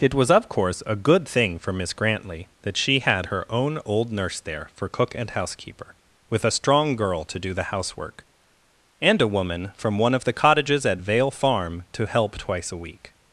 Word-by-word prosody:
It 140 0 +3
was 130 -3 +4
of 220 +2 +6
course 90 -1 -1
a 110 - -1
good 150 - +4
thing 110 -11 +1
for 100 - -5
Miss 90 -2 -4
Grantley 100 -4 -2 0.2
that 100 -2 -6
she 135 +5 +4
had 95 -7 +2
her 100 -2 -4
own 140 +7 -1
old 110 +2 -1
nurse 95 -4 -4
there - - -9
for - - -7
cook - - -1
and - - -6
housekeeper, - - -8 0.3
with - - -2
a - - +4
strong 145 0 +3
girl 95 -8 -2
to - - -8
do 95 0 -6
the 95 -1 -4
housework, - - -7 0.7
and 200 +6 +5
a - - +5
woman 95 -2 -3
from 105 -3 -2
one 120 +3 +4
of 130 - -2
the 125 - 0
cottages 150 0 +4
at 95 - +1
Vale 110 +9 +1
Farm 90 -11 -1
to 110 - -3
help 110 -1 0
twice 85 -1 -5
a 90 - -9
week. 85 -1 -15
105 Hz, 205 wpm, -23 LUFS, 95-135 Hz, 0.7 s, of